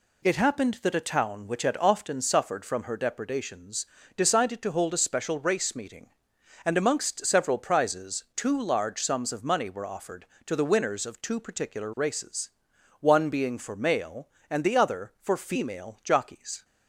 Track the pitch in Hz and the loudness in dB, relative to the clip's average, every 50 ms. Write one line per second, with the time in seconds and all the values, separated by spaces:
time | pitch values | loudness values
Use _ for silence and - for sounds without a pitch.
0 | _ _ _ _ _ 185 165 - 226 285 277 285 269 247 220 - - 180 - 165 | _ _ _ _ _ 0 2 4 2 2 2 2 0 0 -2 0 -2 0 0 0
1 | 156 - 170 147 120 107 101 104 101 98 120 - - 135 - - 170 190 214 - | -2 0 0 0 0 0 -4 -10 -6 -6 -6 0 0 0 2 4 4 4 4 4
2 | - - 143 131 123 - - 160 - - 95 101 - - 135 120 104 120 117 110 | -2 -6 -6 -4 -2 2 2 2 2 2 -6 -6 -4 -2 -4 -2 -2 -4 -4 -2
3 | 131 120 - - 110 104 131 139 - - 98 90 87 95 113 - - _ _ - | -2 -2 -2 -4 -8 -4 -4 -4 -4 -6 -12 -16 -16 -8 -8 -8 -8 _ _ -20
4 | - - _ - 185 175 - 226 247 233 240 220 - 208 147 170 170 165 175 - | -20 -14 _ 0 2 4 6 4 4 2 -2 -4 -6 -2 2 2 2 2 2 0
5 | - - - 123 - - 160 147 135 170 190 185 - - - 123 104 95 - 80 | 0 0 0 -2 -2 -2 -4 0 0 0 0 0 -2 -4 -4 -8 -12 -12 -16 -18
6 | - _ _ _ _ _ _ _ _ _ - - - 170 170 180 185 233 294 302 | -20 _ _ _ _ _ _ _ _ _ -20 -4 -2 0 2 4 4 4 2 2
7 | - - - - - - - 185 180 - 127 117 - - 180 160 131 98 90 92 | -2 -4 -6 -4 -2 2 2 2 4 4 -2 -2 0 2 2 2 2 0 -4 -8
8 | 95 95 92 - - _ _ - - 254 285 277 240 175 131 107 104 113 101 - | -10 -10 -10 -10 -10 _ _ -4 -2 0 0 0 0 0 0 0 0 -2 -4 -4
9 | - - 139 127 123 120 127 107 107 147 180 170 120 95 92 98 98 98 98 92 | -2 -2 -2 -2 -2 -6 -6 -6 -2 -2 -2 -2 -2 -6 -6 -8 -8 -8 -8 -12
10 | - - 92 90 - _ _ _ _ - 165 147 147 147 196 220 156 107 101 101 | -12 -14 -16 -16 -16 _ _ _ _ -2 0 0 4 4 4 4 4 0 -4 -4
11 | - 120 113 _ - - 226 226 226 - - - 151 - - 107 107 107 110 127 | -6 -8 -8 _ -6 -6 -6 -6 -6 -8 -6 -6 -6 -4 -4 -6 -6 -4 -2 0
12 | 147 151 - - - - - - - - _ _ _ _ _ _ _ _ _ _ | -2 0 -2 -4 -10 -8 -8 -8 -8 -8 _ _ _ _ _ _ _ _ _ _
13 | - 147 151 156 160 151 135 139 135 127 123 113 - - 104 98 120 165 160 110 | 6 6 6 6 6 2 0 0 -2 -2 -4 -6 -8 -10 -6 -2 0 0 0 0
14 | 85 80 87 120 151 _ _ _ _ _ 156 147 151 185 240 254 220 143 104 90 | -2 -6 -12 -14 -16 _ _ _ _ _ -4 0 0 4 6 6 4 4 2 -6
15 | 101 - _ _ _ - 190 - - - 185 - 180 120 98 87 90 107 110 _ | -8 -12 _ _ _ 0 0 0 0 -4 -2 -2 -2 -4 -6 -8 -10 -14 -16 _
16 | _ - 160 139 - - - _ _ - - - _ _ _ _ _ | _ 2 2 2 2 -2 -20 _ _ -12 -12 -12 _ _ _ _ _